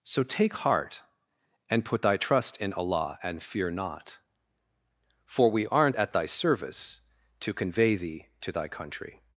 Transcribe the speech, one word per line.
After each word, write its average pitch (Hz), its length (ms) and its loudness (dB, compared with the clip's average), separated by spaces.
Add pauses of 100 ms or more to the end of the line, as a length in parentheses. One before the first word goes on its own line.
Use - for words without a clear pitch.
So - 200 0
take 208 300 2
heart - 480 0 (680)
and 113 160 2
put - 180 0
thy 101 160 4
trust - 400 0
in 98 160 -4
Allah 82 480 -2
and 85 220 -6
fear 92 260 -4
not; 87 480 -6 (1080)
for 120 260 4
we 107 160 0
aren't 143 300 4
at 104 180 -2
thy 82 140 2
service, - 760 -2 (400)
to 107 120 -4
convey 107 440 2
thee 80 320 -8 (120)
to - 120 -6
thy 78 160 -4
country." - 560 -12 (140)